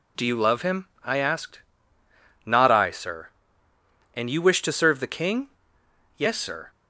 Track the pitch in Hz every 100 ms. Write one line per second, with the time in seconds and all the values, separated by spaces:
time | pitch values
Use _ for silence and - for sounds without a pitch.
0 | _ - 120 120 110 120 180 190 185 _
1 | 120 135 139 160 - - _ _ _ _
2 | _ _ _ _ - 120 127 110 92 -
3 | 92 82 80 _ _ _ _ _ _ _
4 | _ - 120 151 180 175 - 143 165 135
5 | 127 - 170 233 277 _ _ _ _ _
6 | _ _ 143 220 - 82 82 _